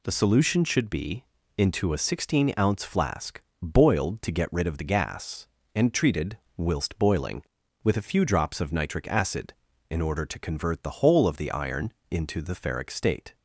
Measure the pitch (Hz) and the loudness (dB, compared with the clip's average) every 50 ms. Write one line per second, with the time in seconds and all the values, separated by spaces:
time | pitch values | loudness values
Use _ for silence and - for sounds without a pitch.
0 | _ 95 95 - 110 101 107 127 156 - - 175 170 - - 131 117 104 - 69 | _ -6 -2 2 2 4 6 6 4 4 2 0 0 2 0 0 0 0 -6 -6
1 | 69 71 87 127 _ _ _ _ _ _ _ - 101 95 - - - 87 76 73 | -4 -6 -8 -8 _ _ _ _ _ _ _ 2 2 2 2 0 -2 -2 0 -2
2 | - - - - - - 156 143 143 139 - - 101 101 101 - - - - 95 | -2 -4 -4 -4 -4 0 2 2 2 2 2 2 2 2 2 -2 -6 -4 0 0
3 | 76 65 - - - - - - _ _ _ _ - 80 80 123 151 156 101 73 | 0 0 -4 -10 -12 -14 -14 -16 _ _ _ _ -10 2 6 6 8 8 6 4
4 | 69 80 104 113 - - 80 85 82 - - 87 87 85 76 71 76 73 98 104 | 0 -2 -4 -6 -6 -4 -2 -2 -2 -2 0 -2 -2 -2 -2 -4 -2 0 0 0
5 | 78 50 50 - - - - - - _ _ _ _ _ _ - 123 120 - - | 0 0 -6 -12 -12 -14 -14 -16 -18 _ _ _ _ _ _ 2 2 2 2 2
6 | 160 143 - 80 78 98 113 - _ _ _ - 85 85 80 71 - - - - | 2 2 2 0 -4 -4 -8 -12 _ _ _ -4 -2 0 0 -2 -4 -8 -2 2
7 | 104 101 101 80 65 50 52 65 - _ _ _ _ _ _ _ _ 110 104 110 | 2 4 4 2 0 -4 -8 -10 -12 _ _ _ _ _ _ _ _ 0 0 0
8 | - - - 190 190 120 101 82 76 - - - 87 71 78 82 76 - - - | -4 0 0 2 2 4 4 2 2 0 -2 -6 -4 -2 0 -2 -2 -2 -4 -8
9 | - - - 107 95 - - - - - - _ _ _ _ _ _ _ 80 82 | -6 -2 0 0 0 0 -4 -6 -8 -10 -18 _ _ _ _ _ _ _ -4 -2
10 | 82 78 78 76 78 - - - - - 80 76 - 82 82 - - 67 - - | -2 -2 -2 -4 -4 -6 -8 -10 -6 -6 -6 -2 -2 -4 -4 -4 -6 -10 -4 4
11 | - 147 170 170 117 85 71 - - - - 73 71 65 65 69 - 110 _ _ | 4 6 6 6 4 2 0 -2 -6 -4 -4 -4 -4 -4 -4 -4 -4 -6 _ _
12 | _ _ - 85 78 - - 85 73 82 90 - - 73 62 62 67 - - - | _ _ -4 -4 -4 -4 -6 -6 -6 -6 -8 -6 -4 -4 -4 -4 -6 -8 -10 -2
13 | - 107 69 - _ - _ _ | -2 -2 -2 -2 _ -20 _ _